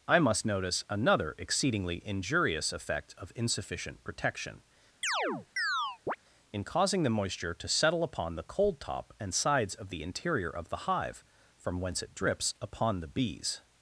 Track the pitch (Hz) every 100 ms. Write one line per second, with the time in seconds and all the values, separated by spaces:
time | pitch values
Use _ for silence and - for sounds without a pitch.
0 | - 165 135 107 113 98 92 - - 101
1 | 143 180 78 - 95 - 143 107 90 87
2 | - 98 92 165 143 78 - 82 - 76
3 | - - 92 - 117 - - 90 - 67
4 | - - 127 - - 50 _ _ - _
5 | - 370 403 277 - - - - - -
6 | - - _ _ _ 104 98 160 190 196
7 | 143 110 98 - 85 82 - - 151 165
8 | 165 - 85 80 - - 208 160 - 67
9 | - - 101 - 151 143 101 - 98 85
10 | 80 - 175 147 85 82 82 87 - 180
11 | 65 - _ _ _ _ - 90 90 -
12 | - - 123 92 - - 107 - 113 95
13 | 78 - 117 55 - - _ _